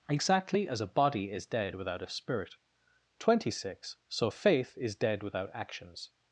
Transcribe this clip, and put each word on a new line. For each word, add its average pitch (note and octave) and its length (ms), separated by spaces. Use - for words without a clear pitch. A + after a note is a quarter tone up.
Exactly F#3 580
as A#2+ 140
a G#2 60
body A#2+ 440
is G2+ 140
dead G2+ 300
without F#2 280
a F#2 60
spirit, - 480
twenty G#3+ 520
six - 360
so - 220
faith C3 500
is A2 160
dead G#2+ 300
without F#2+ 280
actions. - 600